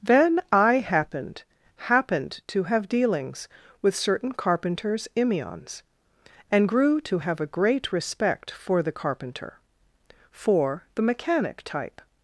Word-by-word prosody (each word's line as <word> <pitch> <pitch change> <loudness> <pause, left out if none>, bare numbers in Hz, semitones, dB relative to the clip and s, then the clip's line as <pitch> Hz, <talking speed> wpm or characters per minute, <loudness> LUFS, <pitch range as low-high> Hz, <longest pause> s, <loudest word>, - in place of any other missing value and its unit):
Then 310 - +6
I 220 +6 +6
happened 160 - -2 0.3
happened 240 - 0
to 195 -2 -1
have 215 +2 -1
dealings 235 - -1 0.4
with 195 -1 +3
certain 210 +7 -1
carpenters' 190 +1 -2
imions, 240 -1 -3 0.7
and 205 -1 +4
grew 280 +7 +4
to 185 -10 -2
have 170 0 -3
a 155 - -3
great 210 - 0
respect 175 +2 -2
for 185 -3 -1
the 160 -1 -4
carpenter, 135 -4 -7 0.7
for 150 -9 0
the 220 - -2
mechanic 245 +9 -1
type. - - -8
205 Hz, 125 wpm, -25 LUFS, 175-240 Hz, 0.7 s, Then